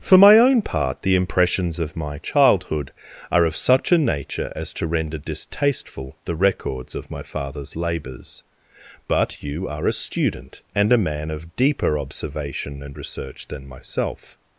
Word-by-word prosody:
For 185 - +7
my 200 +3 +11
own 245 -1 +6
part 65 - -2
the 95 -1 +3
impressions 90 -1 +1
of 80 -1 -3
my 75 -3 -5
childhood 75 0 +2 0.4
are 85 -1 +5
of 80 - -1
such 130 +6 +4
a 175 - +7
nature 70 - -2
as - - -3
to - - -3
render 80 -1 -2
distasteful 80 - -3
the 85 - -2
records 80 -8 -1
of - - -7
my - - -6
father's 70 0 -6
labours. 85 -6 -5 0.6
But - - 0
you 75 +6 -4
are 75 +1 -3
a - - +3
student - - -2
and 100 +2 +2
a 125 - +7
man 75 -7 -2
of 80 +2 -8
deeper 130 - +2
observation 70 0 -5
and 70 -1 -10
research 65 - -6
than 70 -1 -8
myself. 65 -1 -5
80 Hz, 160 wpm, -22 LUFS, 70-95 Hz, 0.6 s, my